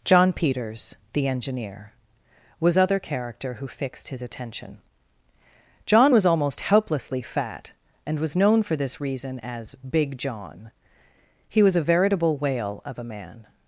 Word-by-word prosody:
John 185 0 +6
Peters, 125 -9 -1 0.2
the 140 -2 0
engineer, 115 -6 -6 0.7
was 170 +2 +3
other 185 +1 +4
character 125 - -6
who 135 - -8
fixed 130 0 -5
his 130 -3 -8
attention. 120 -1 -8 1.1
John 245 +6 +7
was 220 -5 +6
almost 150 -6 +2
helplessly 155 - +1
fat 120 - -6 0.3
and 155 0 -2
was 160 +2 -1
known 215 +3 +5
for 165 -6 -2
this 140 -1 -1
reason 135 -2 -4
as 115 -1 -6
"Big 135 +1 -2
John." 110 -4 -8 0.8
He 215 - +4
was 195 -2 +6
a 175 - +3
veritable 170 -1 +2
whale 125 -8 -3
of - - -9
a 120 - -8
man. 110 -1 -12
135 Hz, 145 wpm, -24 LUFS, 120-170 Hz, 1.1 s, John